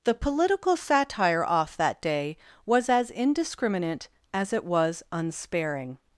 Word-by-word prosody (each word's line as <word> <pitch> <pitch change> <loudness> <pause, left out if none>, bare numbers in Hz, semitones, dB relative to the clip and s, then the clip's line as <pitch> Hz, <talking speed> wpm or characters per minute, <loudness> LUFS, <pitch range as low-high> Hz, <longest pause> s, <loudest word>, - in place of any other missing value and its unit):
The 235 - +3
political 355 +8 +2
satire 220 - +2
off 160 -2 +1
that 160 - 0
day 150 -1 -2 0.3
was 245 +2 +3
as 245 -1 +3
indiscriminate 235 - -1 0.2
as 195 +2 -2
it 225 - -1
was 165 -1 +1
unsparing. 155 -5 -4
185 Hz, 125 wpm, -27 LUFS, 165-250 Hz, 0.3 s, The